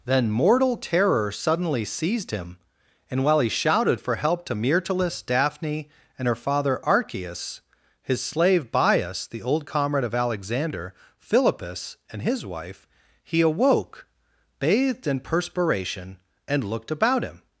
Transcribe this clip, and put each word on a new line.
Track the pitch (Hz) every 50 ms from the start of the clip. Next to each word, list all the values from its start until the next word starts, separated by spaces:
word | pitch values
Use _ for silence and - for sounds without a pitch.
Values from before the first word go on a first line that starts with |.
| _
Then | 127 131 135 123 110
mortal | 107 117 135 185 233 254 262 262 247
terror | - - - - 175 196 202 147 113 107 104
suddenly | 98 - - - 160 170 180 170 143 120 107
seized | - - - 156 180 226 233 180 -
him, | - 95 85 87 90 _ _ _ _ _ _ _ _ _ _ _
and | 131 131 135
while | 147 156 156
he | 127 110
shouted | - - - 156 165 214 240 185 123 110
for | - - 117
help | 101 - 156 175 170 -
to | - 120
Myrtilus, | 107 110 131 156 180 180 - 185 185 185 170 - -
Daphne, | - - 123 127 139 147 - - 165 151 151 156 147 - _ _ _ _ _
and | - 127
her | 123 117
father | - - 143 143 143 139 139 127 - -
Archias, | 147 180 233 233 - - 101 90 87 87 - - - - - _ _ _ _ _ _ _ _
his | _ - 131 117 -
slave | - - 156 165 190 190 175 135 -
Bias, | - 127 147 190 214 151 92 87 95 - -
the | - - 110 101
old | 127 139 160 147
comrade | - - 151 143 143 147 139 127
of | 110 113
Alexander, | 120 123 120 117 101 92 95 117 131 156 160 120 87 85 92 _ _ - _ _
Philippus, | _ _ - 208 247 277 208 - - 92 87 90 - - - - _ _ _
and | - 104 104
his | 190 269 233 156
wife, | 101 87 80 80 90 95 - _ _ _ _ _ _ _ _ _
he | - - 165
awoke, | 165 160 156 170 247 285 220 113 92 - - - - _ _ _ _ _ _ _ _ _ _ _
bathed | 139 151 190 247 269 269 247 - -
in | 151 135 131
perspiration, | - - 160 175 175 - _ 180 175 165 117 95 92 - - 98 90 92 95 - _ _ _ _ _
and | - 143 143 117
looked | 98 110 117 - -
about | 156 143 214 240 262 247 131
him. | 82 78 - _ _ _ _